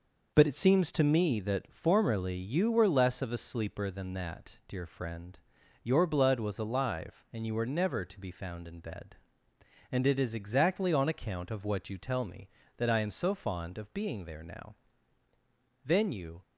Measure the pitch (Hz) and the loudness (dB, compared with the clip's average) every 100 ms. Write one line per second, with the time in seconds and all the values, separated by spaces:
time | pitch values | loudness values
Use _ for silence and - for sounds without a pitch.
0 | _ _ _ - 147 - 190 190 170 - | _ _ _ 6 6 6 6 6 4 2
1 | 147 160 180 110 95 98 - - 156 202 | 4 4 4 0 0 -2 -4 -2 2 4
2 | 185 104 92 92 92 139 220 226 214 135 | 4 2 0 -2 -2 0 2 4 4 6
3 | 127 - 117 117 - 120 107 - 101 95 | 4 2 -4 -4 -4 -2 -2 -2 -4 -4
4 | 92 92 87 - - - - 95 87 - | -6 -4 -6 -8 -14 -20 -10 -8 -8 -8
5 | 85 85 87 - _ _ _ _ 117 135 | -6 -6 -12 -16 _ _ _ _ 0 2
6 | 175 151 131 123 107 101 110 127 131 82 | 4 4 4 2 -2 -4 -4 -2 -2 -4
7 | - - _ 113 113 110 113 151 185 127 | -8 -14 _ -8 -4 -2 -2 -2 -2 -2
8 | 90 - 92 - 92 87 85 85 82 82 | -6 -8 -10 -8 -8 -8 -10 -10 -10 -12
9 | - - _ _ _ _ _ - _ 127 | -14 -20 _ _ _ _ _ -20 _ 0
10 | 131 135 127 113 101 123 175 185 185 151 | 2 2 0 -2 -2 2 2 2 0 2
11 | 139 - 113 90 87 107 104 98 - 95 | 0 -2 -4 -4 -4 -6 -2 -2 -4 -10
12 | - 127 104 87 87 _ _ _ 117 113 | -4 -4 -4 -8 -18 _ _ _ 0 0
13 | 107 - 180 202 - 87 85 95 104 196 | 0 -2 -2 -2 -4 -4 -6 -8 -10 -6
14 | 214 113 82 78 82 - - 107 _ _ | -6 -6 -8 -10 -10 -12 -14 -18 _ _
15 | _ _ _ _ _ _ _ _ 127 180 | _ _ _ _ _ _ _ _ 0 2
16 | 214 107 82 85 _ | 2 -2 -8 -10 _